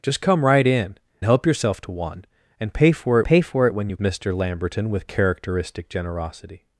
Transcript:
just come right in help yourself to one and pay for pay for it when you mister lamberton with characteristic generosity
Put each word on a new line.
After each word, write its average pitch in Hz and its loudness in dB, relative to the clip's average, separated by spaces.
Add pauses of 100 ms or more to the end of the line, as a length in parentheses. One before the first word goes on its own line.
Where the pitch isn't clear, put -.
just - -4
come 180 2
right 135 4
in 117 0 (260)
help 117 2
yourself 117 0
to - -12
one 87 -8 (340)
and 107 -6
pay 160 4
for 123 0
pay 165 4
for 131 0
it 117 0
when 104 -4
you 92 -8
mister 98 -2
lamberton 92 -4
with 98 -4
characteristic 92 -2
generosity 87 -10 (140)